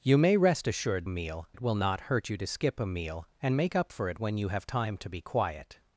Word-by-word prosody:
You 135 +1 +8
may 175 +7 +7
rest 185 -8 +5
assured 95 -5 0
meal 80 -2 -6
it - - -22
will 120 -3 +1
not 95 -1 +1
hurt 120 -6 -1
you 105 - -3
to 95 - -5
skip 145 -4 -1
a 115 - -1
meal, 80 -2 -6 0.2
and 130 -1 +3
make 170 +7 +1
up 180 -2 +1
for - - -3
it 90 - -7
when 105 -1 -2
you 100 -1 -1
have 95 0 -3
time 115 -5 -2
to - - -10
be 90 -2 -8
quiet. - - -3
105 Hz, 260 wpm, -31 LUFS, 90-130 Hz, 0.2 s, You